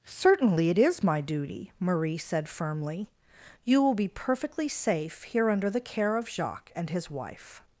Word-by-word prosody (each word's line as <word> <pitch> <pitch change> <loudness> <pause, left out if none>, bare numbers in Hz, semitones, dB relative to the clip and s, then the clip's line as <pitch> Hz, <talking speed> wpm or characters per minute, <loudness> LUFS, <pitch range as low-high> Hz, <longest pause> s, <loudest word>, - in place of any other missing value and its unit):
"Certainly 225 - +4
it 185 - +2
is 305 +3 +5
my 155 -6 +3
duty," 150 +5 -6
Marie 165 -3 0
said 160 -1 -3
firmly. 155 +5 -5 0.5
"You 265 +3 +5
will 270 -1 +5
be 210 -3 0
perfectly 295 - -3
safe 165 - -2
here 225 -1 +1
under 200 -2 +2
the 245 +4 -1
care 215 -3 -1
of 230 0 -2
Jacques 170 -6 -6
and 170 0 -5
his 170 -1 -5
wife. 135 -3 -11
195 Hz, 170 wpm, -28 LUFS, 160-240 Hz, 0.5 s, is